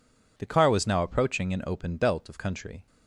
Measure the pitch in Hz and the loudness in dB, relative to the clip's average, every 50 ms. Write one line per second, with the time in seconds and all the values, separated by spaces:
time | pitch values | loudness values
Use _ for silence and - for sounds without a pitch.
0 | _ _ _ _ _ _ _ _ - - - 165 160 143 113 95 - 110 98 87 | _ _ _ _ _ _ _ _ -12 0 4 4 6 6 6 4 2 2 2 2
1 | 85 - - - 127 135 - - 92 92 92 92 - - 90 - - 87 85 80 | 0 0 0 0 0 0 0 -2 -2 -2 -2 -2 -2 -4 -6 -4 -4 -6 -2 2
2 | - 120 90 80 _ - 82 - - 98 90 - - - - 98 _ _ _ _ | 2 2 2 0 _ -12 -18 -6 -6 -6 -6 -4 -8 -14 -14 -16 _ _ _ _
3 | _ | _